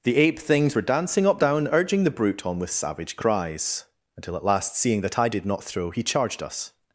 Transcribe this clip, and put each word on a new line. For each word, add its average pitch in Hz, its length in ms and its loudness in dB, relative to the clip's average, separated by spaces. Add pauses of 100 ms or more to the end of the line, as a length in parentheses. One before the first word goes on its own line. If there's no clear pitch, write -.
The 123 140 2
ape 156 220 4
things 147 360 2
were 110 80 2
dancing 165 440 0
up 196 160 4
down 147 280 2
urging 185 360 2
the 160 80 2
brute 101 340 0
on 90 140 -2
with 87 100 -4
savage 78 460 -6
cries, 87 720 -2 (320)
until 87 180 -8
at 82 80 -6
last, 98 320 2
seeing 110 260 2
that 95 160 -2
I 120 120 2
did 98 160 -2
not 101 180 -2
throw, 87 260 -4
he 113 140 -4
charged 123 400 -2
us. - 300 -12 (200)